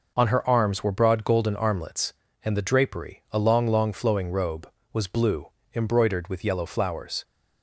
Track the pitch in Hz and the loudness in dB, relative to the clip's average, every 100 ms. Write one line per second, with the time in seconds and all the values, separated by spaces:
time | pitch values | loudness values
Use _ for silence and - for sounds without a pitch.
0 | _ - 117 127 - 123 107 98 104 98 | _ 0 2 2 2 2 2 0 -2 2
1 | 113 113 107 117 107 101 110 95 80 - | 4 4 2 2 2 -2 -2 -2 -6 -6
2 | - _ _ _ 110 101 95 127 135 87 | -8 _ _ _ -4 -2 2 2 2 -4
3 | 76 - _ 107 107 117 120 110 110 - | -12 -16 _ 0 4 4 4 2 0 0
4 | 117 104 90 92 87 80 - _ _ 113 | 0 0 -2 -2 -2 -6 -12 _ _ -6
5 | 98 117 117 80 - _ _ 117 110 117 | -4 0 0 0 -6 _ _ -6 0 2
6 | 113 92 87 92 104 92 85 - 95 80 | 2 0 -4 -4 -2 -2 -4 -2 -2 -4
7 | - - - _ _ _ | -8 -12 -12 _ _ _